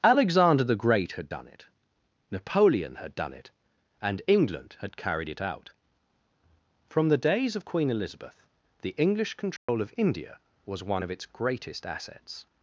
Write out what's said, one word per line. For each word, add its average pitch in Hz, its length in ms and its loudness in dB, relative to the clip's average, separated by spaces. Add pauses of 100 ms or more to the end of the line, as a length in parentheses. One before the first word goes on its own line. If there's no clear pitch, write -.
Alexander 180 600 6
the 120 120 2
Great 107 360 2
had 76 180 -12
done 65 220 -14
it. - 160 -20 (680)
Napoleon 95 720 2
had 78 140 -12
done 73 160 -6
it, - 180 -20 (500)
and 101 280 -4
England 104 500 2
had - 160 -10
carried 80 320 -4
it 78 140 -10
out. 95 300 -8 (1160)
From 160 220 0
the 151 80 4
days 208 400 0
of 185 100 -10
Queen 156 240 0
Elizabeth - 540 -6 (400)
the 98 160 -4
English 208 340 0
control 123 480 -4
of 101 160 -6
India 123 400 -2 (300)
was 98 160 -8
one 95 200 -2
of 90 120 -6
its 90 140 -10
greatest 117 600 -6
assets. - 580 -14 (180)